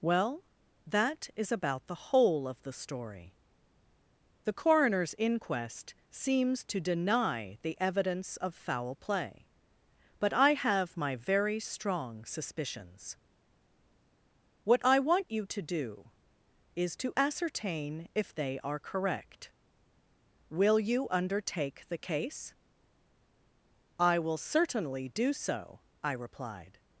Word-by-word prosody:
Well, 195 - +2 0.4
that 230 +9 +1
is 220 0 -3
about 140 - -1
the 175 -2 -10
whole 170 - +6
of 130 -1 -9
the 135 - -8
story. 105 -10 -10 1.1
The 215 - 0
coroner's 240 - +5
inquest 220 - -2 0.2
seems 260 -1 +1
to 195 - -2
deny 170 - +1
the 160 0 -4
evidence 185 0 0
of 185 -2 -4
foul 125 +1 -4
play, 200 +6 -4 0.7
but 205 -1 +2
I 280 +3 +8
have 200 -11 +1
my 145 -4 -1
very 200 - +2
strong 160 - -4
suspicions. 120 - -7 1.5
What 240 +4 +5
I 260 +1 +8
want 340 +8 +3
you 220 -2 -2
to 200 +1 -4
do 145 - -5 0.7
is 175 -1 -1
to 255 -1 -3
ascertain 195 - -1
if 215 -1 -1
they 135 -3 -3
are 145 +2 -3
correct. 190 +3 -4 1.0
Will 200 +7 +5
you 240 +5 +1
undertake 185 -5 -1
the 170 -2 -4
case?" 170 - -4 1.4
"I 175 0 +6
will 160 -1 0
certainly 170 - 0
do 240 - +1
so," 285 - -5 0.2
I 145 -1 0
replied. 120 - -10
180 Hz, 115 wpm, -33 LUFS, 140-225 Hz, 1.5 s, I